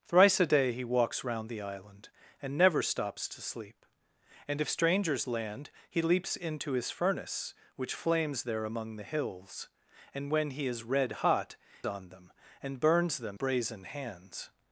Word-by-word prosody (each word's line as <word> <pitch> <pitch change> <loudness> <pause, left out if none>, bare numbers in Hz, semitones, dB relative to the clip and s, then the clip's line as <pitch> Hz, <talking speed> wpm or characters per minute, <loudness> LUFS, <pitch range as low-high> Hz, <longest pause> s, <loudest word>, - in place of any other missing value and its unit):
Thrice 190 +2 +9
a - - +7
day 135 -5 +4
he 125 +2 -5
walks 120 -1 +1
round 115 -3 -3
the 115 -2 -6
island, 100 +1 -10 0.3
and 140 0 -5
never 180 -3 +7
stops - - -1
to - - -11
sleep; - - -8 0.6
and 145 0 -2
if 150 - 0
strangers 165 -6 +2
land 115 +3 -4 0.2
he 165 - +1
leaps 175 +3 +2
into 155 -4 -4
his 125 -2 0
furnace, - - -1 0.2
which 130 - -3
flames 160 -5 0
there 110 -2 -3
among 110 0 -5
the 105 - -9
hills; 95 -10 -5 0.4
and 140 +1 -6
when 155 -1 +2
he 140 +1 -4
is 120 -3 -2
red 130 +3 0
hot - - +2 0.3
on 100 -3 -5
them, 95 0 -20 0.3
and 135 -2 -7
burns 170 0 +5
them 105 -5 -7
brazen 120 -2 -1
hands." 100 -8 -9
130 Hz, 165 wpm, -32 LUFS, 110-150 Hz, 0.6 s, Thrice